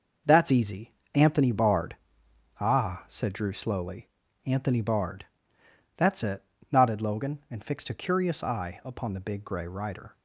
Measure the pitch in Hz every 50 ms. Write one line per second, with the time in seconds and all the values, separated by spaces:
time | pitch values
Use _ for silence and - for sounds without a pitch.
0 | _ _ _ _ _ 143 151 165 - - 135 123 110 101 101 95 113 _ _ _
1 | _ _ - 143 151 151 151 156 135 123 110 98 113 107 98 85 82 - - _
2 | _ _ _ _ _ _ _ _ _ _ _ - 104 110 127 135 113 92 87 -
3 | - - - - - 104 95 - 107 101 95 - - 117 104 92 87 90 92 104
4 | - _ _ _ _ _ _ _ _ 139 131 131 135 - 123 117 104 117 110 104
5 | 95 82 - - - _ _ _ _ _ _ _ _ - _ _ _ _ _ -
6 | 165 196 - - - 104 98 - _ _ _ _ - _ - 131 127 120 110 107
7 | 107 107 104 113 139 139 147 143 _ _ 120 107 - - 143 - - - - -
8 | - - 180 185 185 175 160 - - - 120 104 90 87 90 - - 131 120 -
9 | 127 110 95 95 92 110 101 101 104 - 101 87 85 87 92 98 104 107 92 -
10 | - - _ _